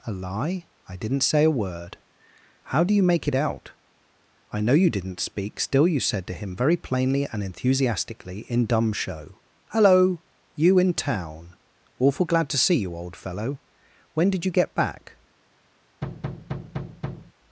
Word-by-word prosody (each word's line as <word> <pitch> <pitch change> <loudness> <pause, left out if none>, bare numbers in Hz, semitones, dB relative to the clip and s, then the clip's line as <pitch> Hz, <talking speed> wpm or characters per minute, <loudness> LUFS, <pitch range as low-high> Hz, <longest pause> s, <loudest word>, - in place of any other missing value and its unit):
'A - - -3
lie? 110 - -5 0.2
I 90 - -11
didn't 115 +9 -3
say 150 +3 +5
a 160 - +5
word. 90 - -5 0.7
How 155 +6 +1
do 195 +4 +1
you 200 -1 +4
make 175 -4 +2
it 145 - +1
out?' 145 +3 -3 0.8
'I 105 - -3
know 115 +5 +2
you 175 +5 +6
didn't 95 -4 -6
speak, 100 +1 -3
still 140 +4 +4
you 160 -6 +1
said 95 -6 0
to - - -6
him 95 0 -8
very 140 - +3
plainly 135 -2 -1
and 105 - -4
enthusiastically 100 -3 -2
in 120 0 +1
dumb 115 -1 +1
show, 80 -7 -7 0.3
"Hello! 185 -5 +5 0.3
you 175 +5 +4
in 180 0 +3
town? 85 - -4 0.4
Awful 140 +7 +3
glad 165 -3 +1
to 140 - 0
see 170 +7 +6
you, 95 - -3
old 85 0 -10
fellow; 105 +12 -6 0.5
when 165 +5 +3
did 190 -3 -2
you 185 - 0
get 180 +1 +1
back?" - - -3
130 Hz, 160 wpm, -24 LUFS, -, 0.8 s, you